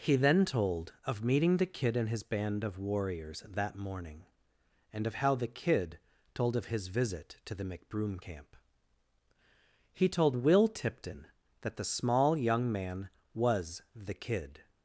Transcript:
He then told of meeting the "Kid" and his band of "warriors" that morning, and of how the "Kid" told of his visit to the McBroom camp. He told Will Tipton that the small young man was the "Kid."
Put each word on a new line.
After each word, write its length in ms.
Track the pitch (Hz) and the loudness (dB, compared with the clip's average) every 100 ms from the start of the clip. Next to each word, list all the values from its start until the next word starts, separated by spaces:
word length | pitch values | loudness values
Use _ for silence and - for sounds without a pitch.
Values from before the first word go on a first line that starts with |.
He 120 | - | 4
then 300 | 135 139 175 | 4 6 6
told 480 | 190 131 98 85 85 - | 4 2 2 0 -6 -8
of 180 | - 107 | -6 -2
meeting 340 | 113 139 170 180 | 2 4 4 2
the 100 | 185 | 0
"Kid" 280 | - 123 | 0 0
and 140 | 120 110 | 0 -2
his 140 | 113 | -4
band 400 | - 104 104 104 | -2 -2 0 -2
of 160 | 107 92 | -4 -4
"warriors" 640 | 98 104 98 85 78 78 - | -2 0 0 -4 -8 -12 -8
that 280 | 92 101 | -4 -4
morning, 500 | 101 98 95 82 78 90 _ _ _ _ _ _ | -4 -6 -6 -8 -14 -18 _ _ _ _ _ _
and 140 | 107 | -6
of 80 | 110 | -4
how 220 | - 139 | 0 0
the 100 | 131 | 0
"Kid" 540 | 120 - 175 139 87 80 _ _ _ | -2 -4 0 0 0 -10 _ _ _
told 220 | - 120 | -2 0
of 100 | 120 | 0
his 220 | - 117 92 | -2 -6 -2
visit 500 | 104 120 85 - - | -2 -2 -4 -10 -18
to 80 | - | -12
the 100 | 95 | -6
McBroom 600 | 95 87 _ 107 107 92 | -6 -6 _ -4 -2 -4
camp. 360 | - 76 71 - _ _ _ _ _ _ _ _ _ _ _ _ _ | -10 -14 -16 -20 _ _ _ _ _ _ _ _ _ _ _ _ _
He 160 | - 185 | 0 0
told 260 | 175 156 123 | 4 2 4
Will 320 | 135 185 220 | 6 6 6
Tipton 600 | 220 113 - - 73 78 _ _ _ | 0 -6 -6 -12 -12 -16 _ _ _
that 160 | 110 - | -8 -6
the 80 | 101 | -6
small 500 | - 123 123 143 160 | -2 0 2 4 2
young 340 | 117 113 123 | 2 2 0
man 380 | 104 92 95 98 _ _ | -2 -4 -6 -10 _ _
was 500 | 113 120 104 82 82 _ 113 | 0 2 2 -2 -12 _ -14
the 180 | 98 | -10
"Kid." 500 | 101 - 107 71 71 _ _ | -10 -4 -6 -6 -16 _ _